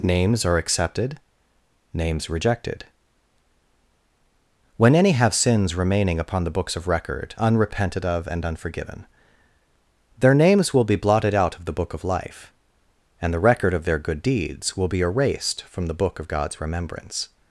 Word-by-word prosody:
Names 90 Hz, +5 st, +2 dB
are 85 Hz, -1 st, +3 dB
accepted, 120 Hz, -, -1 dB, 0.7 s
names 80 Hz, -2 st, -3 dB
rejected. 115 Hz, +9 st, -3 dB, 1.9 s
When 115 Hz, +6 st, +7 dB
any 190 Hz, +4 st, +6 dB
have 120 Hz, -7 st, +3 dB
sins 100 Hz, -8 st, +3 dB
remaining 90 Hz, -1 st, +1 dB
upon 90 Hz, +3 st, -3 dB
the 85 Hz, -, -3 dB
books 90 Hz, +3 st, -3 dB
of 85 Hz, +1 st, -9 dB
record, 85 Hz, -2 st, -4 dB
unrepented 110 Hz, -4 st, 0 dB
of 85 Hz, -2 st, -2 dB
and 85 Hz, +1 st, -6 dB
unforgiven, 80 Hz, -2 st, -8 dB, 1.1 s
their 130 Hz, +1 st, +6 dB
names 175 Hz, +4 st, +5 dB
will 125 Hz, -3 st, +5 dB
be 105 Hz, -, +2 dB
blotted 105 Hz, 0 st, +2 dB
out 90 Hz, -5 st, +2 dB
of 90 Hz, -, -19 dB
the -, -, -5 dB
book -, -, -5 dB
of -, -, -10 dB
life, -, -, -6 dB, 0.7 s
and 85 Hz, -1 st, -2 dB
the 85 Hz, -, -2 dB
record 105 Hz, -4 st, +4 dB
of 80 Hz, -3 st, -5 dB
their 80 Hz, -3 st, 0 dB
good 75 Hz, 0 st, -6 dB
deeds 130 Hz, -5 st, -2 dB
will 95 Hz, -1 st, -1 dB
be 95 Hz, 0 st, -2 dB
erased 90 Hz, 0 st, 0 dB
from 90 Hz, -, -6 dB
the 80 Hz, -1 st, -7 dB
book -, -, -2 dB
of 80 Hz, -, -10 dB
God's 75 Hz, -2 st, -5 dB
remembrance. 80 Hz, +1 st, -6 dB
90 Hz, 160 wpm, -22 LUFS, 85-115 Hz, 1.9 s, When